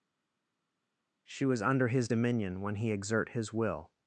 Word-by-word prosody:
She 140 - -4
was 130 -4 +2
under 130 +2 +3
his 125 -2 +1
dominion 115 -5 0
when 100 +1 -4
he 110 +2 -1
exert 105 +1 0
his 110 -3 -5
will. 110 -4 -3
115 Hz, 145 wpm, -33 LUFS, 105-120 Hz, -, under